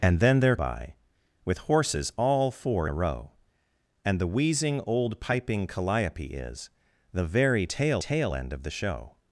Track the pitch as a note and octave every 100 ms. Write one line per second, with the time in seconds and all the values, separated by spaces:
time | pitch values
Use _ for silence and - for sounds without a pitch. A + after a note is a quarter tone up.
0 | F#2 E2+ A#2+ C3+ C3 A#2+ C2+ A#1 A#1+ -
1 | _ _ _ _ - F#2 - D3+ D3 -
2 | C#2 - B2 C#3 C3+ - C3+ G#2 D#2 D2+
3 | F2 B1+ D2 _ _ _ _ _ _ _
4 | G3+ F#3 E2+ G#2+ D#3 D3+ D#3 C#3+ - A#2
5 | A#2+ G#2+ - B2+ - G#2+ F#2 - F#2 A2
6 | F#2 - C2+ C#2 A#1+ A#1+ - _ _ _
7 | _ F2+ E2+ G#2 C3+ A#2 F2 - D3 A#2
8 | - D3+ B2 C2+ B1+ C#2 C#2 - G2+ C2
9 | A1+ _ _